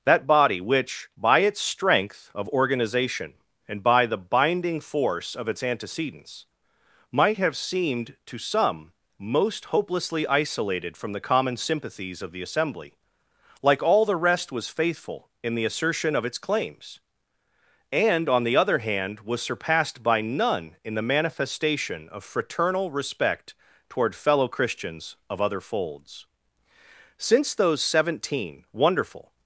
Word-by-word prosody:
That - - +6
body 145 -10 +6
which, 130 +6 0
by - - +6
its 205 0 +2
strength 100 - +1
of 100 -1 -6
organization, 130 -2 0 0.3
and 100 -1 -8
by 120 0 +6
the 115 - -3
binding 160 - +1
force 145 -1 -2
of 120 -2 -7
its 110 - -4
antecedents, 125 -4 -6 0.6
might 210 +1 +4
have 190 - +1
seemed 145 -11 -2
to - - -11
some 80 +2 -1 0.3
most 135 - -1
hopelessly 180 -5 -1
isolated 100 - -1
from 100 - -8
the 100 - -6
common 130 0 +2
sympathies 100 - -5
of 90 - -8
the 90 +1 -9
assembly, 155 - -4 0.7
like 140 0 +4
all 215 +1 +6
the 205 -4 +1
rest 175 -2 +2
was 115 -4 -5
faithful 160 0 -4
in 115 -1 -3
the 115 -1 -1
assertion 160 +4 0
of - - 0
its 120 0 -4
claims, 210 +3 -4 0.9
and, 165 -8 +3
on 125 -1 +3
the 115 - +1
other - - +4
hand, 105 -1 -3
was 120 +3 -4
surpassed 160 -6 0
by 115 -1 +3
none 110 - -2
in 110 - -7
the 110 - -2
manifestation 145 - -1
of - - -12
fraternal 185 +1 -2
respect 140 -1 -2 0.3
toward - - -1
fellow 145 -3 +3
Christians 80 -8 -5
of - - -7
other 100 -2 0
folds. 70 -4 -8 0.9
Since 255 +6 +3
those 160 -5 +2
seventeen 155 - 0
wonderful - - 0
130 Hz, 140 wpm, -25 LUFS, 110-160 Hz, 0.9 s, That